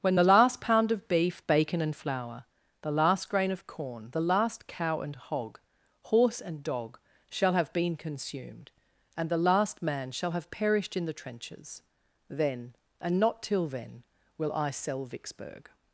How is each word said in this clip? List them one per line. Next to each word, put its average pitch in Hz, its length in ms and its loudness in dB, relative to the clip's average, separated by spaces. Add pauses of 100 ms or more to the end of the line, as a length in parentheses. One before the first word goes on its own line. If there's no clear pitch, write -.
When 185 160 4
the 175 80 6
last 208 380 6
pound 226 320 2
of 208 160 -6
beef, 170 360 0
bacon 156 360 2
and 156 120 0
flour, 123 520 -6 (380)
the 151 80 -4
last 160 380 4
grain 190 220 0
of 185 140 -6
corn, 123 460 -10
the 165 100 0
last 190 460 0
cow 160 340 -2
and 143 140 -6
hog, 123 460 -6 (420)
horse 233 380 4
and 160 240 -8
dog 123 340 -6 (320)
shall 185 220 2
have 175 200 0
been 175 220 0
consumed, 127 800 -10 (440)
and 165 120 -2
the 170 160 2
last 196 380 2
man 139 280 -2
shall 170 220 -4
have 175 180 -6
perished 214 460 0
in 175 80 -2
the 160 80 -4
trenches, - 680 -14 (460)
then, 131 480 -2 (260)
and 175 200 0
not 226 200 2
till 180 280 -2
then, 120 340 -10 (340)
will 156 160 -2
I 151 180 0
sell 135 340 -6
Vicksburg." - 680 -14 (220)